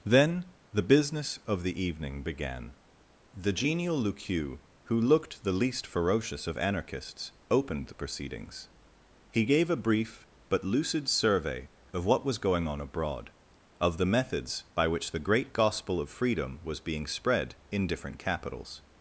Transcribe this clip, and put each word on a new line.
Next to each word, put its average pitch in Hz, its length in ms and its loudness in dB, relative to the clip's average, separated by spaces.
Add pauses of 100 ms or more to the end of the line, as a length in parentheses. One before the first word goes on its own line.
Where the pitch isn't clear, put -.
Then 156 420 4 (280)
the 104 80 2
business 143 640 4
of 98 160 -2
the 90 180 -2
evening 78 440 -4
began. 67 480 -6 (640)
The 98 180 0
genial 165 420 0
Lucue, 90 640 -2 (280)
who 113 160 2
looked 151 420 4
the 101 80 2
least 117 340 0
ferocious 95 640 0
of 82 100 -4
anarchists, - 720 -4 (200)
opened 92 360 0
the - 80 -16
proceedings. 64 720 -10 (600)
He 113 160 2
gave 156 240 4
a 170 60 2
brief 110 500 0 (240)
but 92 140 2
lucid 135 440 0
survey 76 600 0 (240)
of 90 120 -2
what 113 200 4
was 127 140 -2
going 87 280 2
on 73 140 -4
abroad, 71 500 -4 (500)
of 85 160 2
the 90 100 2
methods 98 560 0 (100)
by 82 140 2
which 82 240 -2
the 82 80 -4
great 104 340 0
gospel 101 460 2
of 73 100 -2
freedom 82 540 -2
was 78 160 -6
being 76 260 -4
spread 80 520 -2 (140)
in 98 160 0
different 76 320 -6
capitals. - 640 -6 (180)